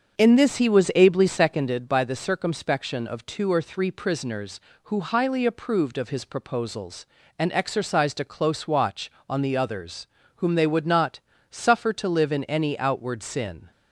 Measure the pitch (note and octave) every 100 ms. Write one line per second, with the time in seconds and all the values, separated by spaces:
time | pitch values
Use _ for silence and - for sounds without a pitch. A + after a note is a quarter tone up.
0 | _ - A3 B3 C#4 - A#3+ G3+ F3+ E3+
1 | F#3 F3+ F#3+ - D#3+ D#3 C3 B2 B2 C3+
2 | B2+ C3 - F#3+ F3 D#3 - C3+ - C3
3 | A2+ A#2 - - G3 F3 - - F#3+ -
4 | G3+ D#3+ B2+ G#2+ G2+ - _ _ - G#3
5 | D#3+ A3+ C4 C4 A#3+ - - G#3+ C#3+ C3+
6 | A#2+ C3+ - C3+ - B2+ A#2 A2+ F2+ -
7 | - _ _ - D#3+ - - G#3+ F#3+ E3+
8 | D3 - C#3+ - D#3 D3+ - D3+ A2 -
9 | - _ - C3+ C3+ C3 B2+ G#2 E2+ -
10 | - _ _ _ F3 E3+ D#3 D#3+ D3+ E3+
11 | D3+ - _ _ _ - - A#3 A3+ G#3+
12 | G3 E3+ D3+ C#3+ - D#3 D3+ C#3+ C3+ C3
13 | B2 A#2 - C#3+ G#2 D#2+ F2 _ _